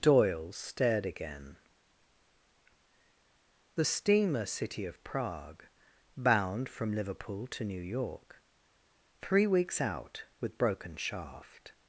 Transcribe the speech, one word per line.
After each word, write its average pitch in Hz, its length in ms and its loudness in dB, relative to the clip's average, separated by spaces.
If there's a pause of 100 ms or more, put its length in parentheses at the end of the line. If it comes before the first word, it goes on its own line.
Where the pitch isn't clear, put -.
Doyle 98 500 6
stared 110 540 0
again. 73 520 -8 (2250)
"The 156 100 2
steamer 190 640 2
City - 400 -6
of - 180 -10
Prague, 78 600 -6 (500)
bound 113 540 2
from 110 240 -4
Liverpool 101 540 -6
to - 180 -6
New 95 160 -6
York, 92 600 -6 (800)
three 202 240 2
weeks 180 360 0
out 87 420 -4 (160)
with 113 180 -6
broken 95 380 -2
shaft. - 800 -12 (140)